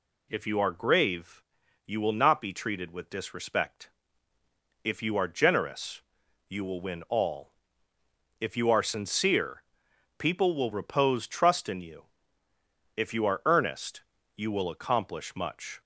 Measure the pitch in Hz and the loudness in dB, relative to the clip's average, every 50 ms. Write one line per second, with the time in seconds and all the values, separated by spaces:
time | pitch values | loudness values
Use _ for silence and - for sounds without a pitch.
0 | _ _ _ _ _ _ - 107 - 110 104 104 101 95 85 - - 120 156 185 | _ _ _ _ _ _ -8 -6 -4 -2 0 2 2 0 0 -2 2 4 4 4
1 | 156 101 90 85 85 - - - _ _ _ _ _ _ _ _ _ - 104 107 | 4 2 -2 -6 -8 -16 -20 -20 _ _ _ _ _ _ _ _ _ -6 -4 0
2 | 107 110 110 110 131 151 156 - - 98 90 - - 113 104 90 90 85 85 90 | 0 0 2 4 4 4 4 4 -2 -8 -8 -6 -6 -6 -4 -4 -6 -8 -8 -10
3 | 85 _ - 98 - - - 87 - - - 101 80 - _ _ - _ _ _ | -10 _ -8 -8 -8 -8 -10 -12 -12 -2 0 0 0 0 _ _ -20 _ _ _
4 | _ _ _ _ _ _ _ _ _ _ _ _ _ _ _ _ _ 110 104 - | _ _ _ _ _ _ _ _ _ _ _ _ _ _ _ _ _ -4 -4 -2
5 | 110 110 104 104 92 87 - - 147 170 180 117 82 69 67 - - - - - | -4 -2 0 0 0 -2 0 4 4 4 4 4 0 -2 -6 -10 -10 -12 -12 -14
6 | _ _ _ _ _ _ _ _ _ _ 95 104 95 92 92 87 90 95 87 85 | _ _ _ _ _ _ _ _ _ _ -6 -4 -4 -4 -4 -4 -4 -4 -6 -6
7 | 82 _ 120 113 98 85 73 71 71 _ _ _ _ _ _ _ _ _ _ _ | -6 _ 0 0 0 0 -2 -6 -12 _ _ _ _ _ _ _ _ _ _ _
8 | _ _ _ _ _ _ _ _ 113 107 - 120 117 117 113 107 98 - - 107 | _ _ _ _ _ _ _ _ -6 -4 -2 2 4 4 4 4 4 0 -4 -4
9 | 101 - - - - 196 180 110 80 65 - - _ _ _ _ _ _ _ _ | -4 -2 -2 0 2 2 2 2 0 -2 -10 -16 _ _ _ _ _ _ _ _
10 | _ _ _ _ - 156 180 - 196 180 165 143 131 113 104 101 90 - - 143 | _ _ _ _ -2 -2 2 2 2 2 2 2 0 0 -2 -4 -6 -2 2 4
11 | 139 135 131 117 - - - - 175 175 175 - - - 95 92 87 82 78 73 | 4 4 4 0 -4 -8 0 4 4 4 4 4 -4 -6 -6 -6 -8 -12 -16 -18
12 | - _ _ _ _ _ _ _ _ _ _ _ _ _ _ _ _ _ _ - | -20 _ _ _ _ _ _ _ _ _ _ _ _ _ _ _ _ _ _ -4
13 | 110 - - 113 107 101 95 - _ 151 170 165 123 80 67 - - - - - | -4 -2 0 2 2 2 2 2 _ 4 4 4 4 2 -4 -6 -10 -12 -12 -14
14 | _ _ _ _ _ _ _ - 104 107 101 101 92 87 80 _ - - 127 113 | _ _ _ _ _ _ _ -6 -6 -4 -2 -2 -2 -2 -4 _ -2 0 0 0
15 | 95 - 90 78 - - - 95 87 82 - - - - - - _ | 0 -2 -8 -10 -10 -10 -6 -4 -6 -6 -6 -10 -14 -14 -14 -14 _